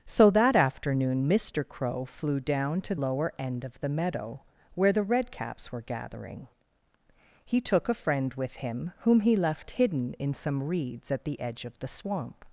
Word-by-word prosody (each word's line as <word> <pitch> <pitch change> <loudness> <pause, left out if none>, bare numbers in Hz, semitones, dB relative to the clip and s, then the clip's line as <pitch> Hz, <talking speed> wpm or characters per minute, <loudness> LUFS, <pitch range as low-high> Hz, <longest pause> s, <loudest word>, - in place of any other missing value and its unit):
So 220 -2 +8
that 225 +5 +6
afternoon 135 - +2
Mister 195 -5 +2
Crow 125 -1 -5
flew 140 +2 -3
down 140 +5 -1
to 200 - -4
lower 140 +3 -1
end 130 -1 -5
of 130 0 -12
the 145 - -2
meadow, 145 -5 -3 0.3
where 195 +2 +5
The 210 0 +2
Redcaps 245 +4 -3
were - - -6
gathering. - - -9 1.0
He 245 0 +1
took 195 -2 +1
a 235 - +3
friend 135 - -1
with 130 -1 -5
him, 125 +7 -6
whom 230 0 +6
he 230 +1 +5
left 160 -5 -1
hidden 150 - +1
in 140 0 -2
some 140 -2 -2
reeds 140 -7 -4
at 135 - -2
the 150 -2 -5
edge 120 0 -6
of 120 0 -12
the 130 - -7
swamp. 200 +3 -7
145 Hz, 175 wpm, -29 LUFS, 130-195 Hz, 1.0 s, So